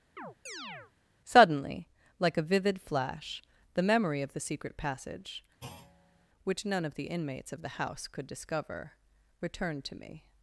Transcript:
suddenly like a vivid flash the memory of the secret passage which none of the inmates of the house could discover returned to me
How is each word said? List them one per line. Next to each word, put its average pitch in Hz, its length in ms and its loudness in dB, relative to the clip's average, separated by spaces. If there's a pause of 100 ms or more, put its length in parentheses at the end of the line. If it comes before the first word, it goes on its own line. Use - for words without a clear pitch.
(1200)
suddenly 156 640 8 (320)
like 175 180 4
a 165 40 2
vivid 190 400 2
flash 139 600 -4 (320)
the 180 80 2
memory 190 400 4
of 139 120 -6
the 151 60 -4
secret - 360 -6
passage - 680 -6 (1000)
which 190 220 -2
none 190 200 0
of 147 100 -4
the 143 120 -6
inmates 156 460 -4
of 143 80 -10
the - 140 -8
house - 320 -4
could 135 200 -8
discover - 680 -6 (480)
returned 165 440 -4
to - 100 -10
me - 280 -16 (200)